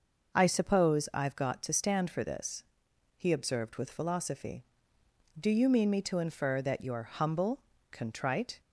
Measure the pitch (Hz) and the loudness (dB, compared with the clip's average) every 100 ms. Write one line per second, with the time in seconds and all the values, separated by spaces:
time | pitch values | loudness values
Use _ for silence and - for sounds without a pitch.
0 | _ _ _ 180 180 - 175 196 170 151 | _ _ _ 4 4 4 2 4 6 4
1 | - - 143 - 131 - - 151 208 196 | 0 -2 -4 -2 -4 -2 -2 -2 0 0
2 | 180 - 92 67 - - _ _ _ _ | -2 -4 -4 -6 -8 -10 _ _ _ _
3 | _ _ 180 151 - 123 113 - 127 - | _ _ 0 0 0 -4 -4 -6 -8 -4
4 | 165 175 - 139 - - - _ _ _ | -4 -2 -4 -8 -8 -12 -16 _ _ _
5 | _ _ _ - 208 214 262 247 208 202 | _ _ _ -4 0 4 4 6 4 2
6 | 190 180 165 - 139 131 135 131 127 120 | 0 -2 -2 -2 0 0 0 -2 -4 -6
7 | 110 - 156 160 196 277 _ _ _ - | -8 -2 0 2 0 -2 _ _ _ -8
8 | 113 - 135 139 247 - _ | -8 -4 -2 -2 -4 -12 _